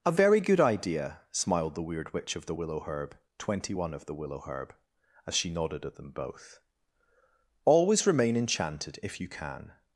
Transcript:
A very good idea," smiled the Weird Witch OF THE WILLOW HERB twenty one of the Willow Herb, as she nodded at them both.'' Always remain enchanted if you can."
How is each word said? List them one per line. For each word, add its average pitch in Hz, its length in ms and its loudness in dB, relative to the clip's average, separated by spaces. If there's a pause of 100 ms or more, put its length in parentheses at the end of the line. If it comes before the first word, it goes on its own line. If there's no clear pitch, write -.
A 175 60 6
very 202 300 6
good 185 180 4
idea," 87 720 2
smiled 80 440 0
the 85 80 -4
Weird 80 320 -6
Witch - 200 -6
OF 82 120 -8
THE 85 80 -4
WILLOW 80 340 -6
HERB 73 320 -8 (180)
twenty 101 400 -4
one 85 200 -4
of 69 100 -12
the - 80 -8
Willow 71 340 -8
Herb, 69 280 -10 (500)
as - 100 -8
she - 140 -2
nodded 76 380 -4
at 67 80 -10
them 71 160 -16
both.'' - 500 -10 (1040)
Always 175 400 6
remain 120 320 4
enchanted 82 680 -4
if - 160 -8
you 90 100 -8
can." - 440 -10 (220)